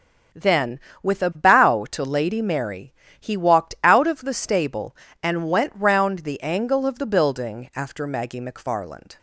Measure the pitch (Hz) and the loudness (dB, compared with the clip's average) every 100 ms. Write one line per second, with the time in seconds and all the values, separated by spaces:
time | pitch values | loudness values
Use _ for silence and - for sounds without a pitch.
0 | _ _ _ - 196 160 123 127 - - | _ _ _ -2 2 2 0 -6 -16 -6
1 | 185 196 180 156 185 233 196 113 107 - | -4 -2 -4 2 6 8 6 2 -4 -6
2 | 135 147 160 220 214 156 113 95 123 _ | -2 -2 -2 -2 -2 -2 -4 -8 -14 _
3 | _ _ - 208 175 165 - - - 330 | _ _ -8 -2 4 4 2 0 4 6
4 | 320 302 254 254 - 196 143 107 - _ | 4 -4 -8 -8 -2 -2 -2 -6 -10 _
5 | - _ 170 170 160 185 294 196 202 196 | -20 _ -4 -4 0 0 -2 0 2 4
6 | 196 185 151 143 147 185 240 269 269 240 | 2 -2 -8 -6 -4 -4 0 0 0 -4
7 | 254 196 151 127 120 107 123 - 139 - | 0 2 2 0 -6 -8 -10 -10 -10 -8
8 | 143 135 120 123 127 - - 110 87 60 | -6 -6 -6 -8 -12 -10 -6 -6 -8 -16
9 | - - | -20 -20